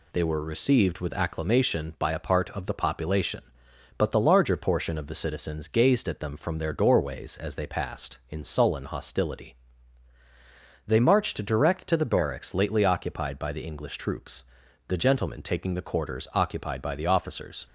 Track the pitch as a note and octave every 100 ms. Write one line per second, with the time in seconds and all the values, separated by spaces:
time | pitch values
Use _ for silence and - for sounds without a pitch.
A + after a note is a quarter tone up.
0 | _ F2+ E2 D#2+ D#2 D#2+ - C#3 F#2+ -
1 | F2 - F2+ - E2 B2 C3 D#2+ D#2+ -
2 | D#2 D#2+ - F#2 F#2 G2+ F#2 - E2 D2+
3 | D#2+ G2 - - - _ _ - - _
4 | G#2+ A#2 A#2+ F#3+ C#3+ F2 - E2+ - D#2+
5 | D2 C#2 D#2 D2+ - D#2 D#2+ A2+ C3 B2
6 | - D#2+ D2 C#2+ - D#2+ D#2 D2+ G#2+ A#2+
7 | C#2 C2 A1+ - D2+ D2 D2+ - B1+ A#1+
8 | - - _ D#2 D2+ - A#2 D2 C2+ C#2
9 | - - E2 C#2 - - _ _ - -
10 | _ _ _ _ - - - _ - A2
11 | B2+ G#3 - - G#2 A2 D3+ F#3 - D#3+
12 | C#3 G2+ D2 B1+ - F2+ G2+ A2 G2 F2+
13 | - - C#2+ C#2 D2+ D2 D2 D2+ D2 -
14 | - E2+ - - - - _ _ - F2+
15 | B2+ C3+ E2+ A#1 - - F#2+ F2+ - E2+
16 | D2 C2 - G2+ F2 - - C2+ D2 C#2
17 | D#2+ F#2 - - - - -